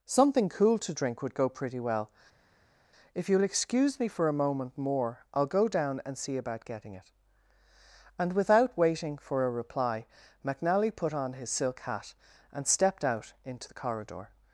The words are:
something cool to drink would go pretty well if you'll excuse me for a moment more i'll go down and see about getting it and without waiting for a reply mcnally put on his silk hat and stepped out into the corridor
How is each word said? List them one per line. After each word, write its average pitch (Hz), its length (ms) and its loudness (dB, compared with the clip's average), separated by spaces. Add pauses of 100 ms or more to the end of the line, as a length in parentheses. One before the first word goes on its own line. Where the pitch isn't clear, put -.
something 262 420 4
cool 220 300 4
to 170 160 -6
drink 123 260 -4
would 131 140 -6
go 131 120 2
pretty 127 320 -6
well 113 300 -2 (1040)
if 180 140 -6
you'll 190 140 4
excuse 254 560 0
me 240 80 -2
for 170 220 0
a 147 100 0
moment 139 400 -2
more 135 560 -2
i'll 143 120 2
go 196 200 2
down 147 400 -2
and 135 100 -8
see 135 200 -6
about 117 280 -6
getting 110 300 -12
it 92 160 -18 (1040)
and 180 160 -2
without 214 440 4
waiting 165 420 2
for 131 260 -2
a 127 60 2
reply 120 560 -4 (380)
mcnally 180 500 0
put 156 180 -2
on 135 200 -4
his 127 180 -10
silk 127 300 -2
hat 107 340 -8 (380)
and 139 160 -6
stepped 190 360 2
out 117 280 -2 (100)
into 127 260 -12
the - 80 -20
corridor 107 600 -8 (200)